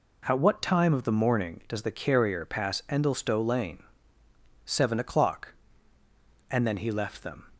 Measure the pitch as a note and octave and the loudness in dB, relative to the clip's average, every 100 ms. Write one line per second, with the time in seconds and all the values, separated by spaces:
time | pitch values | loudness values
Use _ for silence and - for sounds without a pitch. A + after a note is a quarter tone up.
0 | _ _ - C3 E3+ - - F3+ E3+ C#3 | _ _ -2 2 2 2 0 2 4 2
1 | A#2+ A2 A2+ A#2 F2 F2 - A2 G#2+ - | 2 2 2 2 -2 -8 -10 -6 -6 -4
2 | - C3 G#2+ F2+ D#2 - G2 F#2+ - C#3+ | 2 2 2 -2 -6 -4 -4 -4 -4 -2
3 | D3 B2+ - A2 A2+ B2+ F#2 - - _ | 0 -2 0 0 0 -2 -4 -10 -20 _
4 | _ _ _ _ - - - - B2+ A2+ | _ _ _ _ -20 -20 -6 0 0 0
5 | - D#3+ A2+ - - - _ - _ _ | 0 2 2 0 -16 -20 _ -20 _ _
6 | _ _ _ _ _ B2+ A#2 G2+ A2 G#2+ | _ _ _ _ _ 0 0 0 -2 -4
7 | G2+ - F2 D#2+ - | -4 -8 -14 -14 -20